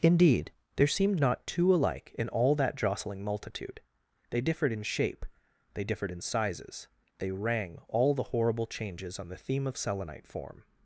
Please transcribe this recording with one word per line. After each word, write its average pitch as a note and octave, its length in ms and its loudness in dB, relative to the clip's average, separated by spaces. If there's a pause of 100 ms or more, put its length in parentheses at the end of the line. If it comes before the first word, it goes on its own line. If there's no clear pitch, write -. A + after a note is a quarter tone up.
"Indeed, E3 500 6 (260)
there C#3+ 100 6
seemed G3 320 2
not C3 260 0
two F3+ 280 2
alike G#2 440 0
in A#2 120 -2
all B2+ 260 2
that C#3+ 200 0
jostling G2 480 -2
multitude. - 580 -6 (500)
They A#2+ 100 0
differed C#3+ 300 0
in G#2+ 120 -4
shape, - 420 -2 (480)
they G2+ 100 -4
differed G2+ 280 -2
in F2 100 -8
sizes, G2+ 680 -4 (320)
they F#2+ 120 -2
rang G2 560 -4
all C3 260 2
the C3+ 100 -2
horrible A#2 420 0
changes F#2 540 -8
on F2 100 -10
the F2+ 80 -10
theme C3+ 300 -4
of B2+ 100 -6
Selenite G2 480 -6
form! - 380 -10 (220)